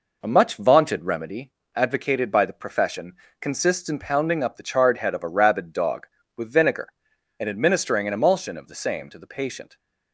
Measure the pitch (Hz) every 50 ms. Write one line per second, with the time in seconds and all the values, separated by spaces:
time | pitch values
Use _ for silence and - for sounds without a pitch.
0 | _ _ _ _ - 104 123 175 226 - - - 101 123 135 160 156 - 110 80
1 | 85 90 87 80 80 80 95 117 139 _ _ _ _ _ _ 113 127 120 135 131
2 | - 147 135 123 127 107 101 107 98 92 - _ - 104 - - 101 87 - 92
3 | 85 90 - _ _ _ _ _ - 147 135 - - 175 185 180 - - 151 139
4 | - - 143 143 156 165 170 160 131 117 - - - - - 131 127 127 120 -
5 | 113 101 90 85 87 82 85 98 107 107 104 101 87 82 78 92 85 80 62 -
6 | - _ _ _ _ _ _ - 117 110 123 160 160 143 - - - _ _ _
7 | _ _ _ _ _ _ _ _ 107 104 101 101 131 175 196 170 - - 123 104
8 | 101 104 101 104 139 175 190 170 - - 90 76 69 - 78 - - 131 98 78
9 | 69 73 - 87 82 _ - - 135 127 - - - _ - _ _ _ _ _
10 | _ _